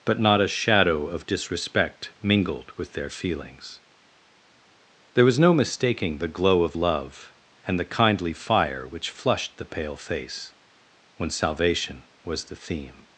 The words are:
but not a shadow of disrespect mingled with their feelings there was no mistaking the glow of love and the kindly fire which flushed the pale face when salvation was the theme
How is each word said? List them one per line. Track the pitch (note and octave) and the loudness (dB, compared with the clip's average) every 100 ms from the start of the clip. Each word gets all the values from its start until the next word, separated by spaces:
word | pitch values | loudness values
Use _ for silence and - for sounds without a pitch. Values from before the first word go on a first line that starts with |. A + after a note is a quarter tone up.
but | - A2 | -2 2
not | G#2+ G#2 | 4 4
a | F#2+ | 4
shadow | - - G#2 F2+ D#2 | 0 4 4 4 2
of | D2 E2+ - | -2 -8 -4
disrespect | F#2+ - E2+ - G#2 E2 - - _ | -6 -4 -6 -2 -2 -2 -4 -18 _
mingled | G2+ G#2 F2 C2 - | 2 2 2 -4 -10
with | - E2+ | -12 -10
their | - C#2+ | -8 -8
feelings | - F#2 D2+ C2 C2 - - _ _ _ _ _ _ _ _ _ _ _ _ _ | -6 -6 -6 -8 -16 -20 -20 _ _ _ _ _ _ _ _ _ _ _ _ _
there | - | 4
was | B2 B2 | 4 6
no | E3+ | 4
mistaking | E3 A#2+ - B2 A#2 F#2 D2+ | 4 0 0 -2 -2 -4 -4
the | E2 | -6
glow | E2 F#2+ F#2 | 2 4 4
of | E2 | 2
love | E2 E2+ D2+ C2+ - - _ _ _ - | 0 0 0 -4 -16 -20 _ _ _ -4
and | F2+ | -4
the | F2 - | -4 2
kindly | A2+ G2+ F2 | 2 2 -4
fire | D#2+ - G#2+ D#2 C2+ C2 | -6 0 2 2 -4 -10
which | E2 - | -10 -12
flushed | - B2+ G#2+ - - | -4 -2 -2 -4 -12
the | |
pale | - - D2+ C#2 | -10 -6 -6 -8
face | - D#2+ B1+ - - _ _ _ _ _ _ _ | -8 -8 -8 -14 -16 _ _ _ _ _ _ _
when | E2 | -6
salvation | - D#2+ D#2 F2 E2 - C2+ - _ | -2 -2 2 2 2 -4 -12 -20 _
was | F2 D#2 | -8 -8
the | - F2 | -8 -16
theme | - E2 C2+ - - | -8 -8 -8 -18 -20